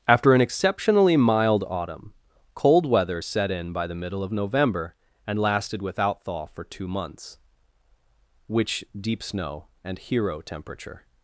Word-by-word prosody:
After 120 +3 +7
an 130 - +7
exceptionally 190 - +4
mild 110 -5 +4
autumn, 85 -3 -8 0.4
cold 155 +4 +5
weather 90 - +1
set 100 +3 -2
in 85 -1 -6
by 85 -1 -3
the 85 0 -9
middle 90 +3 -6
of 95 - -7
November 100 - -1 0.3
and 105 0 -3
lasted 105 0 -1
without 100 +1 -2
thaw 85 -6 -7
for - - -13
two 95 -2 -11
months, 90 -4 -9 1.1
which 110 0 -1 0.2
deep 110 +2 -4
snow 80 -7 -7 0.2
and 95 0 -8
hero 100 - -3
temperature. - - -13
100 Hz, 145 wpm, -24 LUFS, 90-115 Hz, 1.1 s, After